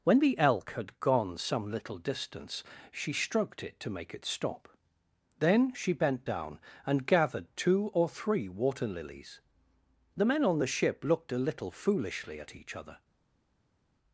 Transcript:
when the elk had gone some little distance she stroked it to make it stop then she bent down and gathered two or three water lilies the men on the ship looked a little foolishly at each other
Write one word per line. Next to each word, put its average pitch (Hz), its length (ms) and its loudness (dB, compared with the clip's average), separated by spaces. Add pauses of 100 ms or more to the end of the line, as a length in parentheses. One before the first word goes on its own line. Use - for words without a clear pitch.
when 202 140 8
the 277 220 6
elk 131 320 4
had - 280 -10
gone 110 380 2
some 104 340 -4
little 104 280 -8
distance - 640 -8 (280)
she - 220 -6
stroked - 480 -2
it - 200 -10
to - 100 -6
make 87 240 -8
it - 100 -18
stop - 420 -4 (720)
then 233 380 4
she - 180 -2
bent 135 340 0
down 78 360 -6 (260)
and 139 220 0
gathered 151 480 4
two 196 380 2
or 170 140 4
three 160 400 -2
water 120 400 -2
lilies 73 520 -10 (760)
the 196 100 0
men 285 180 2
on 170 160 2
the 131 80 0
ship - 360 -2
looked 156 280 0
a 123 80 -2
little 127 320 -4
foolishly 95 680 -2
at - 160 -14
each - 200 -16
other 76 240 -12 (1120)